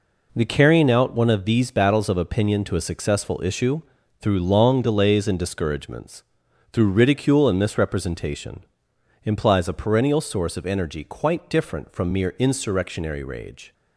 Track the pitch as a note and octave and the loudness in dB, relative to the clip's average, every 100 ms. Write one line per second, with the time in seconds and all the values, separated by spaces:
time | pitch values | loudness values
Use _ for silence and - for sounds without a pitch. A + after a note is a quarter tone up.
0 | _ _ _ - A2+ - D3 E3 C#3+ A#2+ | _ _ _ -4 -2 4 6 6 6 4
1 | C3+ A2+ A#2 G#2+ F#2+ A#2 B2 - G2 G#2+ | 2 0 2 2 2 0 0 2 2 2
2 | G#2 F2+ E2+ - G#2 G#2 G2 F2 - E2 | 0 -2 -2 -2 0 0 -2 -4 -4 -6
3 | - G2+ - E2 F#2 - B2 D#3 - _ | -2 -2 -2 -4 -4 -2 -2 -2 -8 _
4 | _ _ G#2+ G2 F2 G2+ A#2+ C3 A#2+ G#2 | _ _ -2 0 2 4 4 2 0 2
5 | G2+ G#2 G2+ F#2 F2+ - D#2 D2 - A#1 | 2 2 0 -4 -4 -4 -4 -4 -8 -14
6 | G1+ - _ _ _ _ _ - G#2 F#2+ | -16 -20 _ _ _ _ _ 0 2 6
7 | B2+ C#3 - C#3+ C#3 F#2+ G#2 - G2+ G2 | 4 4 2 4 4 2 0 0 -2 -2
8 | F2+ E2 D#2 D2 - - _ _ _ _ | -4 -6 -6 -8 -12 -16 _ _ _ _
9 | _ _ - G#2 A#2 F#2+ F2+ - G#2+ A2 | _ _ -6 0 2 2 0 -6 0 0
10 | C#3 D3 - G#2 E2+ - F2+ G2 E2 D#2+ | 2 -2 -2 -4 -4 -4 -4 -4 -4 -8
11 | C#2+ - D3+ E3+ - D#3+ - D#2 - - | -14 -4 -4 -4 -2 -4 -4 -12 -10 -6
12 | F2+ F#2+ F#2 - C3 C3 - F#2 F2+ - | -2 -2 -2 0 -2 0 -4 -4 -4 -6
13 | D#2+ C#2+ C2+ A#1+ G1+ - - _ _ | -6 -8 -8 -12 -14 -18 -20 _ _